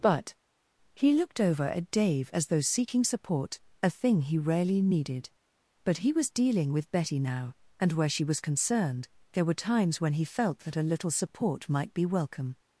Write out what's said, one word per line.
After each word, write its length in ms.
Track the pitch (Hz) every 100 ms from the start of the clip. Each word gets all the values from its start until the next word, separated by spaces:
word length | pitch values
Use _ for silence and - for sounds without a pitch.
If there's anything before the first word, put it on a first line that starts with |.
But" 320 | 220 151 - - _ _ _ _ _
he 180 | - 277
looked 260 | 294 349 -
over 240 | 190 147
at 280 | 143 180 175
Dave 400 | 214 208 139 131
as 140 | 175 156
though 140 | 160
seeking 420 | 143 - 247 247
support, 560 | 240 240 - 156 - - - _
a 60 | 185
thing 340 | - 247 196
he 140 | 139 160
rarely 440 | 151 165 180 196
needed. 480 | 196 175 135 127 - _ _ _ _ _
But 160 | - 170
he 120 | 226
was 180 | 311 294
dealing 440 | - 254 214 143
with 180 | 147 151
Betty 280 | 180 160 143
now, 360 | 135 127 127 - - -
and 140 | 180
where 160 | 160 151
she 140 | -
was 180 | 151 151
concerned, 680 | - 143 - 233 160 123 127 - _
there 120 | 185
were 240 | 165 165 202
times 320 | 233 180 156
when 120 | 160
he 120 | 147
felt 340 | 160 - 220 147
that 180 | 160 156
a 60 |
little 280 | 156 160 175
support 580 | - 180 - 226 135 -
might 240 | 139 147
be 120 | -
welcome. 500 | 175 185 147 - 131 127 _ _